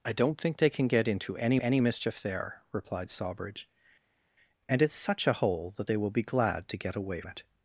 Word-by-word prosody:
"I 115 - -3
don't 125 +7 +1
think 165 -3 -2
they 155 - +5
can 135 -2 0
get 115 -2 +3
into 105 -4 -3
any 125 +3 +2
any 125 +2 +2
mischief 120 -2 0
there," - - -6
replied - - -7
Sawbridge; - - -4 1.0
"and 130 +3 +3
it's 155 0 +4
such 205 -4 +6
a 140 - +6
hole 90 -2 -2
that 105 - -7
they 110 0 0
will 105 -1 -1
be 115 +3 -1
glad 110 -8 -1
to - - -4
get 95 -1 -7
away 95 -4 -6
it." - - -13
120 Hz, 210 wpm, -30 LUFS, 105-135 Hz, 1.0 s, such